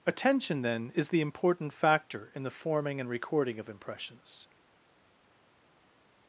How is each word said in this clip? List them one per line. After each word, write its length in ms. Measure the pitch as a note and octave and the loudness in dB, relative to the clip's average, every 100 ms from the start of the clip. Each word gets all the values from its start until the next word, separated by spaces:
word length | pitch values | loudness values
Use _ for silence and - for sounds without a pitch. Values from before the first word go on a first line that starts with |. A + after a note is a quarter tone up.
Attention, 600 | - - C4 C#4 - D3 | 0 2 4 4 0 0
then, 280 | A#2+ A2+ A#2 | 0 0 -2
is 140 | - D3 | -2 2
the 120 | E3+ | 2
important 500 | D3 - F3+ F3 D3+ | 2 2 2 2 -4
factor 600 | - D#3+ D#3 - A2 G#2 | 2 4 4 2 -12 -10
in 80 | C#3+ | -8
the 80 | C3 | -8
forming 500 | - E3 D3+ D3 C#3 | -6 -2 0 0 -4
and 80 | B2 | -4
recording 520 | A#2+ - D#3 B2+ A2 | -6 -2 0 0 -4
of 100 | A2 | -10
impressions. 760 | G2+ - G#2 - A#2 - - - _ _ _ _ _ _ _ _ _ _ _ _ _ _ _ _ _ | -12 -12 -10 -12 -14 -14 -14 -14 _ _ _ _ _ _ _ _ _ _ _ _ _ _ _ _ _